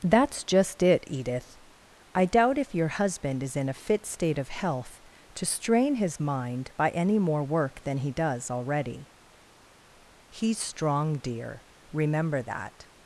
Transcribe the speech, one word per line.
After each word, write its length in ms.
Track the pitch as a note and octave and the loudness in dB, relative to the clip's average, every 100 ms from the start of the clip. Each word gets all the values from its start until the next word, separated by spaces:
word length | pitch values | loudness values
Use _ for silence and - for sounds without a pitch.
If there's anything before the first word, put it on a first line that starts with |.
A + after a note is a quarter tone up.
'That's 400 | F3+ A3 C#4+ - | 6 6 4 -2
just 380 | - F#3 F#3+ - | 2 4 4 4
it, 220 | F3+ E3 - | 4 4 2
Edith. 500 | C3+ B2 B2 - - - - - - - | -6 -4 -6 -8 -20 -20 -20 -20 -20 -6
I 100 | F#3 | 0
doubt 320 | F#3 A#3 A#3+ C4 | 4 6 4 2
if 160 | C4+ | -2
your 160 | F3 D#3+ | 0 0
husband 540 | - G3+ - C#3+ C3 | 2 0 0 -4 -2
is 120 | C3+ | -4
in 140 | C#3+ C3+ | -2 -4
a 40 | |
fit 320 | C3 - G#3+ | -4 0 0
state 320 | - - E3+ D3 | 0 -2 0 0
of 120 | C3 | -4
health 500 | - F#3 C3 A#2 - - - - | -4 -4 -4 -8 -18 -20 -20 -18
to 100 | - | -6
strain 500 | F#3 - - A3+ C#4 | -4 -4 2 4 4
his 240 | C4 F#3+ - | 2 0 0
mind 520 | D3 C3+ B2 B2 C3 | -2 -2 -4 -6 -6
by 140 | - D3+ | 0 0
any 300 | - F3+ G#3+ | 2 2 2
more 240 | F3+ D3+ | 2 0
work 380 | C#3 D#3+ C3+ - | 0 0 0 -4
than 160 | - C#3 | -6 -2
he 120 | C#3 | -2
does 400 | C3 D#3+ B2 - | -2 -2 -2 -4
already. 560 | B2 B2 D3 B2 B2 C#3+ - - - - - - - - - - - - | -6 -2 -4 -4 -8 -16 -20 -20 -20 -20 -20 -20 -20 -20 -20 -20 -20 -20
He's 300 | - A3 A3 | -4 -2 -2
strong, 580 | - - D#3 C#3+ D#3 D3 | -6 -2 0 2 0 -2
dear; 460 | B2+ A#2 A#2+ A2 - - - | -4 -6 -8 -12 -18 -20 -8
remember 480 | D3+ D3+ D3+ E3 C#3+ | -2 0 0 0 -2
that.' 460 | A2+ F#2+ G2 - - - | -4 -8 -8 -14 -20 -20